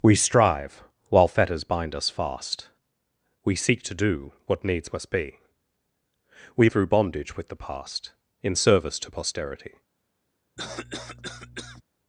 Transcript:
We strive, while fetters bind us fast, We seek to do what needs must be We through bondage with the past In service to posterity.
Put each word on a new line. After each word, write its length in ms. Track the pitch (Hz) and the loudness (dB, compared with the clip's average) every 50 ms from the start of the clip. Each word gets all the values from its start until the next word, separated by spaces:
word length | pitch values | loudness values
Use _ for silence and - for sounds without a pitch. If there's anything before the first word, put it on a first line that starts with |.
| - | 8
We 120 | 110 107 | 8 6
strive, 640 | 101 - - - 123 110 95 78 71 71 69 - - - _ _ _ _ _ | 6 4 4 4 6 6 6 2 0 -6 -12 -14 -20 -20 _ _ _ _ _
while 180 | 107 95 90 | 6 6 6
fetters 360 | 85 - - 95 85 87 78 - | 6 4 0 0 0 -2 -8 -4
bind 300 | - 90 85 82 80 71 | -4 -4 -4 -2 -4 -6
us 160 | 71 - - | -6 -6 -6
fast, 600 | - - 87 71 65 64 - - - - - - _ _ _ _ _ _ _ _ _ _ _ _ _ _ _ | -6 -4 -6 -6 -6 -8 -10 -10 -12 -12 -12 -20 _ _ _ _ _ _ _ _ _ _ _ _ _ _ _
We 100 | 101 95 | -2 -2
seek 280 | - - - 123 - - | 0 2 0 0 0 -2
to 100 | - 98 | -12 -4
do 400 | 85 101 107 87 71 69 69 _ _ _ | -2 0 0 0 -2 -6 -14 _ _ _
what 180 | - 98 - - | -4 -4 -2 0
needs 260 | 98 90 85 - - | -2 -2 -2 -4 -8
must 200 | - - - _ | -10 -10 -8 _
be 260 | - 92 78 67 - _ _ _ _ _ _ _ _ _ _ _ _ _ _ _ _ _ _ _ _ - - - _ | -4 -4 -4 -6 -12 _ _ _ _ _ _ _ _ _ _ _ _ _ _ _ _ _ _ _ _ -20 -20 -8 _
We 140 | - 117 | 4 4
through 200 | 113 - 107 98 | 4 4 2 2
bondage 480 | 90 104 107 107 90 73 76 71 - - | 4 2 2 2 0 -4 -8 -10 -8 -10
with 140 | - - _ | -12 -12 _
the 60 | - | -14
past 580 | - - - 69 69 69 - - - - - _ _ _ _ _ _ | -14 -12 -10 -10 -10 -12 -12 -12 -14 -14 -14 _ _ _ _ _ _
In 140 | - 101 92 | -4 -2 -2
service 420 | - - 117 104 90 - 71 - - | 2 4 6 6 6 4 -2 -8 -8
to 120 | - - | -12 -10
posterity. 680 | - 85 80 - - - 78 69 69 - - - _ _ _ _ _ _ _ _ _ _ _ _ _ _ _ _ _ - - - - - - - - - - - - - - - - - - - - - - - - - _ _ _ _ _ | -10 -8 -8 -8 -6 -6 -8 -8 -10 -12 -16 -20 _ _ _ _ _ _ _ _ _ _ _ _ _ _ _ _ _ -12 -12 -10 -10 -12 -12 -10 -12 -12 -12 -14 -16 -14 -14 -14 -14 -14 -18 -16 -16 -16 -16 -16 -20 -20 _ _ _ _ _